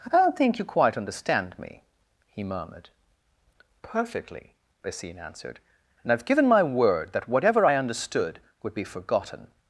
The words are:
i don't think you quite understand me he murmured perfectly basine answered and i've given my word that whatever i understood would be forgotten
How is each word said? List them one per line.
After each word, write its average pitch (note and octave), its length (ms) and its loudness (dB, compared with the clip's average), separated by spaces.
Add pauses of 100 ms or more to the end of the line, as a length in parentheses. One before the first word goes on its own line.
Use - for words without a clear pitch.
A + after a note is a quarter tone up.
i - 40 -12
don't F#4 280 6
think B3+ 220 2
you G3+ 60 -6
quite C#3 320 2
understand G2+ 600 -4
me - 260 -16 (460)
he G#2 140 -10
murmured F2 460 -10 (920)
perfectly - 720 -8 (280)
basine F2+ 360 -10
answered D#2 420 -14 (440)
and A#2+ 80 0
i've A#2+ 140 0
given C#4 220 4
my G#3+ 160 6
word A2 480 2
that G#2 160 -4
whatever F#3+ 380 2
i D3 120 4
understood A#2 640 -4 (240)
would G#2+ 120 -8
be G#2 100 -6
forgotten - 640 -6 (220)